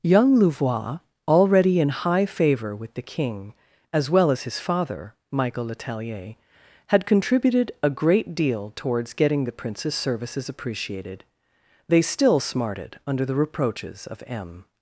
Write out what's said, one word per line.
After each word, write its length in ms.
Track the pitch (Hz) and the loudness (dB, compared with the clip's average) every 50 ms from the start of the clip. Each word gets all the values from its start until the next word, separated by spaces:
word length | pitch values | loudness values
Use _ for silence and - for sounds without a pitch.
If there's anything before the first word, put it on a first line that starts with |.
| - | 4
Young 320 | 170 185 202 247 269 269 240 | 6 6 6 6 6 6 6
Louvois, 600 | 208 170 143 - 143 127 120 110 - 104 143 170 _ _ _ _ _ | 6 4 4 2 0 0 0 -2 -4 -6 -8 -10 _ _ _ _ _
already 520 | - 156 175 196 196 196 190 180 185 180 175 | 4 6 6 6 6 6 4 6 4 4 4
in 100 | 151 143 | 2 2
high 360 | 139 - - 175 175 185 202 | 0 -2 -2 0 2 2 0
favor 500 | 196 - - 170 151 139 117 113 104 104 | -2 0 2 2 2 2 0 -2 -8 -8
with 200 | 104 113 - _ | -8 -10 -10 _
the 80 | - - | -12 -12
king, 500 | - - - 147 123 107 98 95 104 - _ _ _ _ _ _ _ - | -8 -4 -4 -4 -4 -4 -8 -12 -14 -18 _ _ _ _ _ _ _ -2
as 160 | 156 139 131 | -2 0 4
well 220 | 170 190 185 151 | 4 4 6 4
as 120 | 131 - - | 2 0 -2
his 160 | 123 - - | -10 -10 -8
father, 540 | - - 175 180 175 - 98 73 87 107 _ _ _ _ | -4 -2 -2 -2 -2 -4 -6 -10 -10 -16 _ _ _ _
Michael 380 | - 135 131 123 - 123 120 | -4 -4 -4 -2 -4 -6 -6
Le 80 | 117 113 | -6 -8
Tellier, 640 | - - - 117 110 113 117 110 101 90 104 110 _ _ _ _ _ _ _ _ _ _ | -8 -8 -8 -8 -8 -8 -8 -10 -10 -10 -14 -16 _ _ _ _ _ _ _ _ _ _
had 180 | _ 208 202 - | _ 0 0 4
contributed 680 | - 220 202 190 - 254 262 247 254 240 247 247 - - _ - | 4 2 2 4 2 0 2 2 2 2 2 0 -2 -4 _ -2
a 60 | 147 | -2
great 420 | 135 - 151 160 180 220 - - 170 | -2 0 2 2 2 2 0 -2 -4
deal 400 | 160 160 139 120 104 101 107 _ | -2 0 0 0 -2 -6 -10 _
towards 380 | - - 139 120 120 120 - - | -6 -4 -2 -2 -2 -4 -6 -2
getting 300 | - 151 147 147 143 135 | 0 0 2 2 0 -2
the 80 | 120 | -4
prince's 420 | - - - 120 104 - - 156 - | -6 -8 -8 -8 -8 -6 -6 -6 -6
services 560 | - - 143 123 107 120 - - 139 123 - | -4 -4 -4 -4 -4 -6 -8 -8 -8 -8 -8
appreciated; 760 | 131 - - 123 110 - - - 101 95 92 92 95 92 - _ _ _ _ _ _ _ _ _ _ _ _ | -12 -8 -8 -8 -6 -6 -8 -8 -8 -8 -8 -10 -12 -14 -16 _ _ _ _ _ _ _ _ _ _ _ _
they 140 | - 170 165 | 4 4 4
still 380 | 160 - - - 277 254 180 139 | 4 2 0 2 4 4 4 4
smarted 600 | - - - 127 120 110 98 95 85 - - - _ - | 0 -2 -2 -2 -2 -2 -6 -8 -12 -14 -16 -12 _ -6
under 180 | 135 127 135 | -4 -2 -2
the 80 | 127 131 | -2 0
reproaches 720 | 139 151 151 - - 143 117 107 - - 90 92 98 - | -2 -2 -2 -2 -2 -2 -2 -2 -4 -12 -12 -14 -14 -14
of 160 | - 95 - - - | -14 -14 -14 -12 -10
M. 380 | 123 110 95 85 85 92 95 _ _ _ | -10 -10 -10 -12 -14 -16 -20 _ _ _